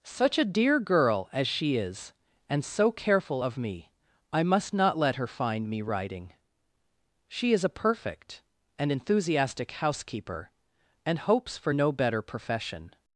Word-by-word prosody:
Such 265 +4 +1
a 310 - +5
dear 235 +10 +4
girl 135 - +3
as 135 0 0
she 140 +3 +1
is, 95 -4 -6 0.4
and 145 0 0
so 215 +2 +3
careful 195 - +1
of 130 -1 -3
me! 100 -9 -7 0.4
I 160 - +3
must 190 +5 +2
not 190 -4 +3
let 140 -5 +2
her 125 -2 -3
find 110 -3 -3
me 110 0 -4
writing. 95 -4 -6 1.0
She 245 -1 0
is 205 -4 +4
a 185 - +3
perfect, 225 +1 -3 0.4
and 145 0 0
enthusiastic 140 - 0
housekeeper, 145 -8 -5 0.5
and 165 +1 0
hopes 225 +5 +1
for 150 - -1
no 145 +1 +3
better 120 -5 +1
profession. 110 -7 -7
145 Hz, 150 wpm, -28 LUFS, -, 1.0 s, a